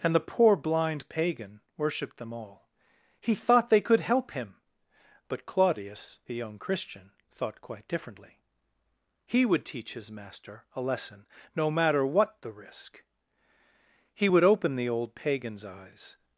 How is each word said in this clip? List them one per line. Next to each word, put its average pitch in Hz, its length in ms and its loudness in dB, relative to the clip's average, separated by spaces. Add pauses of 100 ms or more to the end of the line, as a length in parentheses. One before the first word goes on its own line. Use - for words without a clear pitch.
And 165 120 2
the 160 40 6
poor 220 360 4
blind 156 540 -2
pagan 127 520 -4 (160)
worshipped 151 400 -4
them 117 160 -10
all. 104 360 -14 (500)
He 226 160 0
thought 240 340 4
they 214 120 6
could 226 200 4
help 254 300 0
him! 113 240 -8 (720)
But - 180 -6
Claudius, 110 800 -2
the 123 80 -8
young 110 240 -6
Christian, 98 540 -6 (200)
thought - 300 -8
quite 110 260 -14
differently. - 520 -10 (840)
He 254 200 2
would 190 180 2
teach - 300 -10
his 107 180 -12
master 104 520 -16 (120)
a 135 60 -4
lesson, 120 440 -4 (300)
no 156 140 0
matter 156 360 2
what 175 360 2
the 117 100 -10
risk. - 520 -16 (1120)
He 202 140 0
would 180 180 6
open 180 320 4
the 123 140 -2
old 117 260 -2
pagan's 120 500 -6
eyes 95 540 -16 (180)